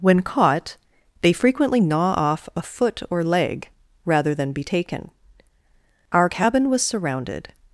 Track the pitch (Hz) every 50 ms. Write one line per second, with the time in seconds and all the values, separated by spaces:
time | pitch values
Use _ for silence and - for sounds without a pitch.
0 | 180 185 185 185 180 - - 285 208 147 139 170 - - - _ _ _ _ _
1 | _ _ _ _ - 175 170 - - 254 254 262 294 254 240 247 196 156 151 156
2 | 175 190 - - 156 147 156 156 - - _ 170 - - - - 247 240 - -
3 | - - 175 175 165 165 170 180 151 - - - - - _ _ _ _ _ _
4 | _ 170 160 151 143 151 147 147 139 139 139 143 143 - - 175 175 - - -
5 | - - _ _ _ _ _ _ _ _ _ _ _ _ _ _ _ _ _ _
6 | _ _ - 175 175 175 - - 208 226 240 262 269 277 262 247 - - - 214
7 | 175 147 131 131 123 - 98 76 - - _ _ _ _